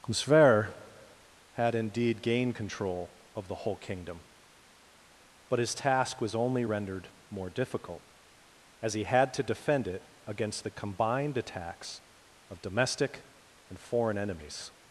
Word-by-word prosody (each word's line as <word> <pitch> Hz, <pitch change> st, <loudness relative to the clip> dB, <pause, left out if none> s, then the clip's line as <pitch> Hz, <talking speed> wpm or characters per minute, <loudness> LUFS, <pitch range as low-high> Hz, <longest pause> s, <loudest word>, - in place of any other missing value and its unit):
Sverre 115 Hz, -5 st, +7 dB, 0.8 s
had 115 Hz, 0 st, +2 dB
indeed 115 Hz, 0 st, 0 dB
gained 120 Hz, 0 st, +1 dB
control 95 Hz, -4 st, -5 dB, 0.2 s
of -, -, -8 dB
the -, -, -7 dB
whole -, -, -4 dB
kingdom, 90 Hz, -3 st, -10 dB, 1.3 s
but 125 Hz, -, +1 dB
his 120 Hz, 0 st, +1 dB
task 130 Hz, -1 st, +1 dB
was 115 Hz, -2 st, -2 dB
only 120 Hz, +1 st, +1 dB
rendered 100 Hz, -5 st, -4 dB, 0.2 s
more 95 Hz, -3 st, -8 dB
difficult, 125 Hz, +7 st, -5 dB, 0.8 s
as 110 Hz, -1 st, -1 dB
he 110 Hz, 0 st, -1 dB
had 130 Hz, +3 st, +4 dB
to 140 Hz, -, -1 dB
defend 140 Hz, -8 st, 0 dB
it 90 Hz, +1 st, -7 dB, 0.2 s
against 105 Hz, 0 st, -4 dB
the -, -, -6 dB
combined 115 Hz, +7 st, -1 dB
attacks 95 Hz, -6 st, -7 dB, 0.5 s
of -, -, -14 dB
domestic -, -, 0 dB, 0.5 s
and -, -, -15 dB
foreign 115 Hz, -4 st, 0 dB
enemies. 80 Hz, -8 st, -7 dB
110 Hz, 130 wpm, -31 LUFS, 100-125 Hz, 1.3 s, Sverre